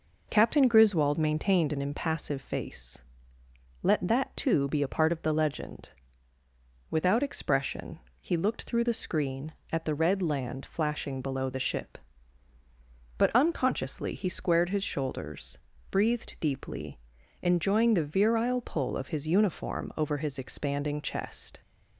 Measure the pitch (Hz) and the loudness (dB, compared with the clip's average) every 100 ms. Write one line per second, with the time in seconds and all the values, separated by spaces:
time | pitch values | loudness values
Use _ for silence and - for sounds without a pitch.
0 | _ _ _ 214 226 294 262 220 220 175 | _ _ _ 2 4 4 6 6 6 4
1 | 147 151 156 156 - 185 151 135 139 143 | 2 2 2 2 2 2 2 0 -4 -4
2 | 165 160 - 139 - 139 127 - - - | -2 -4 -4 -6 -4 -6 -4 -10 -14 -16
3 | - - - - - - - - 180 208 | -18 -20 -20 -20 -20 -20 -20 -4 0 2
4 | 180 240 - - 285 165 139 147 139 - | 2 0 0 -2 2 2 2 0 0 2
5 | 156 160 160 156 156 - 57 - - - | 0 2 0 2 0 0 -8 -10 -14 -20
6 | _ _ _ _ _ _ _ _ _ 160 | _ _ _ _ _ _ _ _ _ 0
7 | 180 220 277 - - 135 - - - 165 | 2 2 0 -4 0 0 0 -8 -8 -12
8 | - _ - 165 185 - - 233 233 226 | -16 _ -2 0 0 -2 -2 0 2 -2
9 | - 156 139 131 151 - _ 165 - 147 | 0 0 0 -4 -8 -12 _ -2 -2 2
10 | 165 196 175 143 127 135 - - 151 147 | 2 2 0 0 -2 -6 -8 -2 -2 -2
11 | 143 131 135 131 131 131 - 135 - - | -4 -4 -2 -2 -2 -2 -4 -4 -6 -20
12 | - - - _ _ - _ - - - | -20 -20 -20 _ _ -20 _ -20 -20 -20
13 | - - 196 240 320 - 262 - - - | -20 0 2 4 2 2 -2 0 -6 -4
14 | - - 180 - - 170 175 196 - - | -6 -4 -4 -2 2 2 2 -2 -2 -4
15 | 135 - 76 76 - - _ - - 190 | -4 -4 -8 -8 -10 -12 _ -20 -2 2
16 | 220 240 - - 151 135 - - 76 139 | 2 0 -6 -2 -2 -2 -6 -6 -6 -10
17 | - - _ _ 175 175 196 214 233 202 | -20 -20 _ _ 2 2 4 4 4 2
18 | 147 190 214 233 240 254 - 160 123 - | 2 2 2 2 0 -2 -2 -2 0 -2
19 | - 151 151 180 214 - 120 - - - | -2 -4 2 4 2 0 -6 -4 -4 -4
20 | 151 143 147 139 - - 143 143 143 147 | -2 -2 -2 -4 -6 -4 -2 -2 -2 -4
21 | - - - - - - _ _ _ | -4 -6 -8 -10 -12 -14 _ _ _